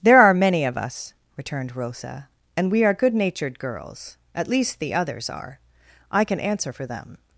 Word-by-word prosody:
"There 245 +4 +11
are 205 -6 +11
many 180 -5 +3
of 125 -1 -3
us," 120 +1 -7 0.2
returned 135 -3 -8
Rosa, 125 +2 -9 0.3
"and 185 +2 +1
we 225 +2 +4
are 205 -2 +5
good 255 +5 +2
natured 175 - -2
girls; 130 -4 -10 0.2
at - - -3
least 255 0 0
the 155 -3 -5
others 120 -9 -3
are; - - -12 0.5
I 205 +2 +3
can 195 -2 -3
answer 200 -9 -3
for 130 +2 -10
them." 120 -2 -12
170 Hz, 185 wpm, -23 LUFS, 130-205 Hz, 0.5 s, There